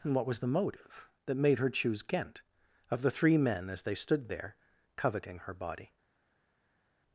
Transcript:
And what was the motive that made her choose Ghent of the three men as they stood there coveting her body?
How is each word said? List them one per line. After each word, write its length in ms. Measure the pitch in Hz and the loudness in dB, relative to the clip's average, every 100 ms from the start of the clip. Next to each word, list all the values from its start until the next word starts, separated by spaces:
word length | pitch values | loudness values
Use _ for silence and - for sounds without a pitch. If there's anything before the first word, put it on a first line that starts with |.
And 120 | 156 | 0
what 120 | 131 123 | 0 0
was 120 | 117 | -2
the 80 | 123 | 0
motive 640 | 151 196 - - - - _ - | 0 0 -4 -18 -20 -20 _ -4
that 80 | |
made 240 | 135 147 131 | 2 4 4
her 100 | 131 | 2
choose 320 | - 123 104 | 0 0 -2
Ghent 400 | - 180 - - _ _ _ _ _ | -2 -4 -4 -12 _ _ _ _ _
of 120 | 120 | 0
the 100 | 131 | 0
three 260 | - 160 160 | 4 6 6
men 320 | 131 95 95 | 4 0 -4
as 140 | 92 | -6
they 120 | 113 | -4
stood 340 | 104 - 151 113 | -4 0 0 0
there 260 | 85 101 - _ _ _ | -8 -8 -14 _ _ _
coveting 440 | - 131 101 - 90 | -2 -2 -2 -8 -12
her 140 | - | -12
body? 380 | 90 87 78 107 _ _ _ _ _ _ _ _ _ _ _ _ | -8 -8 -8 -14 _ _ _ _ _ _ _ _ _ _ _ _